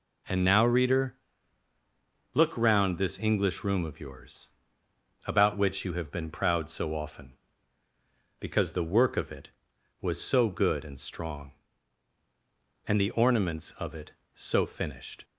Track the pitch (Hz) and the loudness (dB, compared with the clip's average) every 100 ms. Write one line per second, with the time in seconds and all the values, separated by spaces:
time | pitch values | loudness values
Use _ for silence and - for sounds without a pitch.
0 | _ _ - 92 92 101 120 123 127 131 | _ _ -4 2 4 6 4 2 2 0
1 | 131 _ _ _ _ _ _ _ _ _ | 0 _ _ _ _ _ _ _ _ _
2 | _ _ _ 139 160 - 113 104 98 87 | _ _ _ 2 2 4 4 4 2 0
3 | 92 - 110 107 98 - 101 98 82 71 | -2 0 0 2 0 0 -2 0 -2 -6
4 | 67 64 65 - - _ _ _ _ _ | -12 -12 -18 -20 -20 _ _ _ _ _
5 | _ _ - 92 104 104 98 - 95 85 | _ _ -2 4 4 4 0 0 -4 -4
6 | 80 87 80 - 92 87 76 - 82 78 | -4 -6 -6 -2 0 0 -2 -4 -4 -2
7 | 76 - 67 64 _ _ _ _ _ _ | -6 -10 -18 -20 _ _ _ _ _ _
8 | _ _ _ _ 90 - 90 90 82 101 | _ _ _ _ -2 0 0 -2 0 2
9 | 127 - 80 73 - _ _ _ _ _ | 2 0 -6 -12 -16 _ _ _ _ _
10 | 92 82 - 131 117 90 95 76 73 69 | -4 -2 0 2 2 2 0 0 -6 -8
11 | - - 82 73 69 _ _ _ _ _ | -8 -6 -6 -6 -10 _ _ _ _ _
12 | _ _ _ _ _ _ _ _ - 104 | _ _ _ _ _ _ _ _ 0 0
13 | 98 - 120 120 90 80 - - 82 78 | 2 2 2 4 0 -2 -8 -8 -8 -6
14 | 76 _ _ - - 107 87 - 85 62 | -14 _ _ -14 -2 0 0 -4 -6 -6
15 | - - - | -14 -16 -20